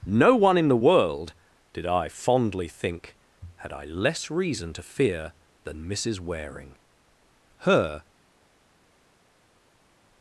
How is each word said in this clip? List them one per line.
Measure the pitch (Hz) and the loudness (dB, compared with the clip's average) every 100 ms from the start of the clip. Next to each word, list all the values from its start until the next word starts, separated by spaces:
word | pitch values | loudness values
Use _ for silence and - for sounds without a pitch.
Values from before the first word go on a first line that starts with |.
"No | 85 107 175 | 0 4 6
one | 254 196 180 | 6 6 4
in | 156 | 4
the | 120 | 4
world, | 131 180 90 73 85 - _ _ _ | 6 6 2 -4 -10 -16 _ _ _
did | - 85 | -8 -2
I | 90 76 | -2 -2
fondly | - - 127 113 92 85 | -4 0 2 2 -2 -8
think, | - 95 85 - _ _ _ 87 - | -6 -6 -6 -14 _ _ _ -20 -16
had | - | -14
I | 69 | -12
less | 71 85 120 160 - | -10 -2 -2 -2 -6
reason | 160 185 107 82 | -4 -4 -6 -8
to | 80 | -12
fear | - - 123 85 80 _ _ _ | -12 0 0 0 -10 _ _ _
than | - 78 82 | -16 -12 -8
Missus | 98 117 98 | -6 -4 -6
Waring. | 85 80 73 69 69 65 _ _ _ _ _ _ _ _ | -6 -8 -8 -14 -18 -20 _ _ _ _ _ _ _ _
Her | 180 180 82 76 _ _ _ _ _ _ _ _ _ _ _ _ _ _ _ _ _ _ _ _ _ _ | 2 2 2 -6 _ _ _ _ _ _ _ _ _ _ _ _ _ _ _ _ _ _ _ _ _ _